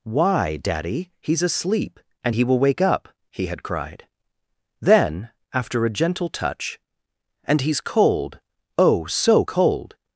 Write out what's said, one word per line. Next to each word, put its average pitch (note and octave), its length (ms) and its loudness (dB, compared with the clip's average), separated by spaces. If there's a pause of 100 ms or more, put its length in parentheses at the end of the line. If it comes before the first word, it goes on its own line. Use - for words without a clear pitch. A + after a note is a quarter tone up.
"Why, A2+ 540 0
daddy, F2+ 600 -4
he's E3+ 240 -2
asleep, F3+ 560 -4 (240)
and A#2 120 -2
he A#2+ 100 2
will B2 160 2
wake C#3 220 2
up!" F3+ 260 0 (220)
he F#2 180 -4
had E2+ 160 -8
cried. D#2 420 -8 (760)
Then, A#2 480 2 (240)
after B2 320 -2
a A2+ 40 2
gentle D3+ 400 -2
touch: - 500 -8 (640)
"And D3 180 0
he's C#3+ 200 -2
cold F#2 580 0 (400)
oh, A2 260 4
so F3 380 2
cold!" G2+ 540 0 (220)